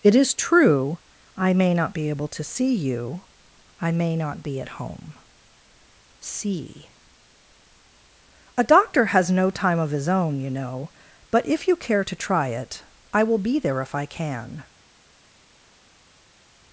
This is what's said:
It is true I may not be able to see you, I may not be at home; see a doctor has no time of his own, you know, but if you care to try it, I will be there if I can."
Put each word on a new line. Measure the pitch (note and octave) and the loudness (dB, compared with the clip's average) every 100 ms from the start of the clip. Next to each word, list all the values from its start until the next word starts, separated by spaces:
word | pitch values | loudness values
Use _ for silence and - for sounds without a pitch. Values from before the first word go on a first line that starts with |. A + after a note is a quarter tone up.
It | G#3 | 6
is | A#3 C4 | 6 4
true | - - F4 C4 C#3 C3+ E3+ - - - - | 0 2 6 6 4 0 -6 -12 -20 -20 -2
I | F#3 | 2
may | F#3 F#3 | 4 4
not | F3 D#3+ | 2 0
be | - D3+ | -2 -4
able | D3 D3 | -4 -6
to | - | -8
see | D3+ - C4 | -10 -2 0
you, | A#3 C3+ A#2+ A#2+ F3+ - _ - _ _ - | 0 -2 -4 -6 -10 -14 _ -20 _ _ -6
I | E3 | -2
may | E3+ E3+ | 0 -2
not | E3 D3+ D#3+ | -2 -4 -8
be | D3+ C3+ | -8 -8
at | - | -10
home; | - C#3 - - - - _ _ _ _ _ _ _ _ _ | -10 -12 -12 -16 -20 -20 _ _ _ _ _ _ _ _ _
see | - - G#3 F3+ - - D3 _ _ _ _ _ _ _ _ _ _ _ _ _ _ _ - - | -14 -8 -6 -6 -8 -16 -20 _ _ _ _ _ _ _ _ _ _ _ _ _ _ _ -6 -2
a | |
doctor | A#3 D#4+ A4 C#4+ | 6 6 6 0
has | G#3+ G3+ F3 | 4 4 4
no | F#3 F#3+ | 2 2
time | - F#3+ E3+ | 0 0 2
of | D#3 | 0
his | D3 C#3+ | -2 0
own, | F#3+ E3 C#3 | 0 0 -2
you | C3+ | -4
know, | C3 B2+ B2+ D3+ - - - - | -6 -6 -8 -12 -16 -20 -20 0
but | A3+ - | 0 0
if | D#4 - | -2 0
you | |
care | F4 - G#3 | -2 0 0
to | F#3+ F3 | 0 -8
try | - F3+ C3+ | -2 0 0
it, | A#2 C3 - - _ _ | -6 -8 -14 -18 _ _
I | G#3 | 0
will | A3 A3+ | 2 0
be | G3+ D4 | 0 0
there | D3+ C3+ | 0 -2
if | C3+ | -4
I | D3 C#3+ | -6 -8
can." | - D#3 B2 A2+ D3+ - _ _ _ _ _ _ _ _ _ _ _ _ _ _ _ _ _ _ _ _ | -6 -6 -6 -10 -14 -16 _ _ _ _ _ _ _ _ _ _ _ _ _ _ _ _ _ _ _ _